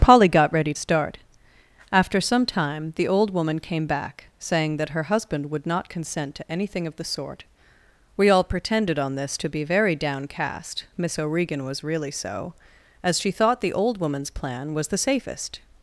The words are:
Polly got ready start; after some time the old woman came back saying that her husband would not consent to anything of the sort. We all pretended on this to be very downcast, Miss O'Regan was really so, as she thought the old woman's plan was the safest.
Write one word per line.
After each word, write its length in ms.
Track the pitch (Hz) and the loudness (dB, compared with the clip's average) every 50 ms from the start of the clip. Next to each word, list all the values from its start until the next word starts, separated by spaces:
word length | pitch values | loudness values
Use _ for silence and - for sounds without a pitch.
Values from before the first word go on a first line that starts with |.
Polly 260 | - - 247 247 208 | 10 10 10 10 10
got 240 | 175 151 160 151 151 | 8 8 6 4 6
ready 220 | - 160 151 151 147 | 4 2 0 0 -2
start; 420 | - - - 170 156 147 - - - - _ _ _ _ _ _ - _ _ _ _ - _ | -4 -2 0 0 0 0 -2 -8 -14 -20 _ _ _ _ _ _ -20 _ _ _ _ -8 _
after 300 | 202 190 185 - - 196 | 2 2 2 4 0 0
some 240 | - - 247 247 254 | 2 2 2 2 2
time 480 | - - 190 156 143 147 156 156 160 160 | 2 0 -2 -2 -2 -2 -6 -8 -6 -2
the 120 | - 175 - | -2 0 2
old 220 | 190 196 220 208 | 2 2 2 2
woman 280 | 185 175 160 156 156 160 | 0 -2 0 0 -2 -4
came 280 | - - 175 160 160 | -4 -4 -4 -4 -2
back 380 | 147 147 143 - - - - - - _ _ | -2 -2 -4 -4 -8 -12 -16 -20 -20 _ _
saying 380 | - - 180 165 156 156 151 | -4 0 0 0 2 0 0
that 140 | 147 156 143 | -2 -4 -2
her 140 | 147 165 156 | -2 -4 0
husband 460 | 165 208 226 - _ 160 147 143 143 | 0 0 0 0 _ -6 -6 -4 -4
would 140 | 151 151 143 | -6 -6 -2
not 240 | 170 170 185 - - | -2 -2 -2 -4 -6
consent 460 | - 175 156 - - 165 147 139 151 | -8 -8 -8 -6 -6 -6 -6 -6 -8
to 180 | - - - | -14 -10 -8
anything 340 | 160 175 208 185 - 190 170 | -4 -4 -4 -4 -4 -6 -6
of 100 | 160 - | -6 -8
the 80 | - 165 | -8 -8
sort. 400 | - - - 135 139 - - - _ _ _ _ _ _ _ _ _ _ _ _ _ _ | -8 -6 -8 -8 -10 -12 -14 -18 _ _ _ _ _ _ _ _ _ _ _ _ _ _
We 140 | - 196 202 | 4 6 6
all 160 | 196 185 180 | 6 6 4
pretended 540 | - 185 175 - - 220 220 214 180 156 147 | 2 -2 -4 -2 0 0 0 2 0 0 0
on 160 | 139 135 135 | -2 -2 -2
this 200 | 135 139 139 - - | -4 -4 -6 -6 -6
to 100 | - 156 | -6 -4
be 160 | 143 151 151 | -4 -4 -2
very 300 | 147 175 202 220 196 160 | 0 2 2 4 2 2
downcast, 920 | 143 160 147 139 135 139 143 - - 151 135 - - 170 - - - - _ _ - | 0 -2 -4 -4 -4 -8 -10 -4 -4 -4 -4 -4 -8 -12 -10 -12 -12 -12 _ _ -4
Miss 200 | 175 165 - - | -4 -4 -2 -4
O'Regan 460 | 156 151 156 175 175 160 156 139 135 | -2 0 0 0 0 -2 -4 -6 -6
was 180 | 131 139 - | -6 -8 -6
really 280 | - 151 160 165 151 139 | -4 -4 -4 -4 -4 -6
so, 420 | - - - 92 101 98 - 175 - - - - - - _ _ _ _ | -8 -8 -8 -6 -6 -6 -8 -10 -12 -16 -20 -20 -20 -20 _ _ _ _
as 160 | - 180 170 - | -2 0 0 0
she 120 | - 202 | -2 -2
thought 320 | 180 - 220 220 247 240 | 0 2 2 2 2 2
the 100 | - 180 | -2 -2
old 240 | - - 202 240 233 196 | 0 2 0 0 0 0
woman's 320 | 170 151 143 139 139 - | -2 -2 -2 -4 -6 -8
plan 440 | _ - - 135 123 123 139 151 156 | _ -6 -6 -6 -6 -6 -8 -4 -4
was 140 | 156 156 - | -4 -2 -2
the 100 | 202 190 | -2 -2
safest. 640 | - 269 277 247 - - - - - - - - - _ - _ | 0 0 0 0 -2 -6 -10 -10 -10 -12 -12 -16 -20 _ -20 _